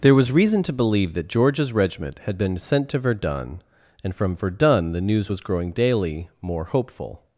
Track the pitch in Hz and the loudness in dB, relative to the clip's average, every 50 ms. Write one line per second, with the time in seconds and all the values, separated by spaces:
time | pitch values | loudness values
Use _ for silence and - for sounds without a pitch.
0 | - 139 139 135 131 120 127 165 208 214 220 202 180 - 139 123 120 113 107 101 | 6 6 6 6 4 4 4 2 4 4 2 0 0 -2 -2 0 0 2 2 2
1 | 98 85 78 87 80 92 - 117 120 139 139 156 151 127 113 107 95 90 - - | 0 0 -2 -6 -6 -2 0 2 2 2 2 0 -4 -2 0 0 0 0 0 -6
2 | 82 69 69 - - - 101 90 104 95 92 87 - - 147 143 139 139 - 135 | -10 -10 -10 -8 -8 -8 -4 -2 -2 -2 -2 -4 -2 0 0 0 0 -2 -6 -2
3 | 127 127 117 101 - 80 71 69 64 62 76 90 _ _ _ _ _ _ _ _ | -2 -2 -2 -2 -2 -4 -4 -4 -6 -8 -12 -14 _ _ _ _ _ _ _ _
4 | - 95 92 - 104 92 90 - - 95 90 104 151 156 135 101 82 82 82 87 | -8 -8 -4 -2 -2 -2 -2 -2 -4 -4 0 2 4 4 6 4 2 0 -2 -2
5 | 92 101 110 110 98 - 101 90 - - 95 85 87 87 82 - 120 127 123 107 | 0 2 2 0 0 -2 -6 -8 -4 -4 -4 -2 -2 -4 -2 0 0 2 2 0
6 | 92 82 76 78 87 - _ _ - 90 85 80 80 - - 131 120 - - - | 0 -2 -4 -6 -10 -14 _ _ -8 -6 -6 -6 -6 -2 -2 -4 -4 -4 -12 -14
7 | 73 53 - - _ _ _ | -12 -12 -12 -18 _ _ _